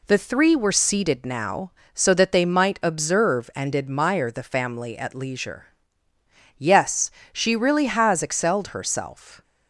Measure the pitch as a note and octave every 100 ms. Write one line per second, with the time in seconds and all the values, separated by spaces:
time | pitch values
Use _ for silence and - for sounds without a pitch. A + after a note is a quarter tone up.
0 | - G3+ - - D#4+ D#4+ G#3 - - G3+
1 | E3+ C3 B2+ B2 G#2 F#2+ F#3+ _ _ -
2 | - F3+ F#3+ F3+ F3 F3+ F#3+ - F3 D#3+
3 | D3+ F#3+ G#3+ B2+ - - C#3 C#3+ C3+ C3+
4 | D#3+ G3 A#2+ B2 - C3 B2 A#2+ A#2+ A2
5 | B2+ C3 C3+ B2+ A2 D2+ - _ _ _
6 | _ _ _ _ _ _ C3+ F#3+ C#3+ -
7 | - - - - A3+ A3+ B3+ D4 C4+ A3
8 | A3 F3+ D3 - E3+ G3+ F#3 G2 F2+ -
9 | E2 - - - _ _